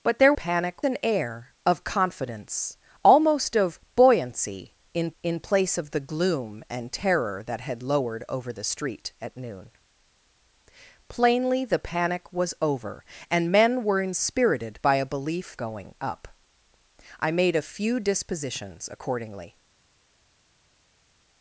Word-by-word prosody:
But 235 - +1
there 275 +1 +9
panic 175 -2 -2
an 270 -3 +1
air 125 - -2
of 175 -3 +2
confidence, 130 - -2 0.3
almost 300 -4 +7
of 190 -6 +2 0.2
buoyancy, 125 - +4 0.2
in 165 -1 -2
in 170 -1 -2
place 190 0 +1
of 150 -4 -5
the 155 - -1
gloom 140 - -3
and 120 0 -8
terror 145 - 0
that 115 0 -7
had 125 -4 -7
lowered 125 -4 -1
over 130 -2 -6
the 100 -4 -11
street - - -4
at - - -10
noon. 115 -7 -12 1.4
Plainly 255 +2 +2
the 220 - +1
panic 175 +1 -3
was 180 -1 -1
over, 135 -9 -3 0.3
and 170 0 +2
men 230 +4 +5
were 195 -2 +2
inspirited 185 - 0
by 140 -2 +5
a 135 0 0
belief 155 +6 -6
going 110 -5 -9
up." - - -7 0.9
I 155 - 0
made 175 +1 +3
a 155 - +2
few 220 - -3
dispositions 140 - -4
accordingly. 115 -6 -8
165 Hz, 130 wpm, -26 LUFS, 125-195 Hz, 1.4 s, there